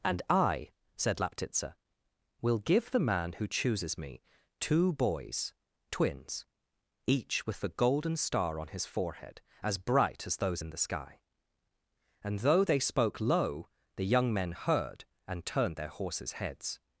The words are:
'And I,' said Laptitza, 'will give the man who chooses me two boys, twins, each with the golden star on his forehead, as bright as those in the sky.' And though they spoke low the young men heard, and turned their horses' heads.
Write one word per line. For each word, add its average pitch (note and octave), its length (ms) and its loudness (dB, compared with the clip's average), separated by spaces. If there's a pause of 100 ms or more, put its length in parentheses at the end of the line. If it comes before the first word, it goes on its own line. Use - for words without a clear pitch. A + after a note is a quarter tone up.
'And F#2 260 0
I,' A#2+ 400 4 (260)
said - 240 0
Laptitza, - 560 -4 (680)
'will A#2 180 2
give F#3+ 320 2
the B3+ 80 4
man F#2 340 2
who G#2+ 140 -2
chooses G2 500 -2
me C#2 240 -8 (380)
two E3+ 340 4
boys, D#2+ 600 -2 (380)
twins, C#2+ 540 -2 (640)
each - 380 0
with - 160 -4
the G2 80 -2
golden D3 480 2
star F2 420 0
on D#2 100 -6
his F#2+ 160 -6
forehead, - 560 -6 (220)
as G#2 140 0
bright A#2+ 500 0
as F2+ 100 -4
those F2+ 260 -2
in D#2+ 100 -6
the D2+ 60 -10
sky.' C#2+ 440 -6 (1040)
And G#2 180 -2
though D#3 240 6
they D#3 140 4
spoke A#2+ 420 0
low A2 480 0 (280)
the G2 80 -2
young B2 280 4
men F#2 200 0
heard, E2+ 520 -2 (220)
and F2+ 180 -6
turned G#2 320 0
their D2+ 120 -4
horses' - 440 -6
heads. - 460 -8 (220)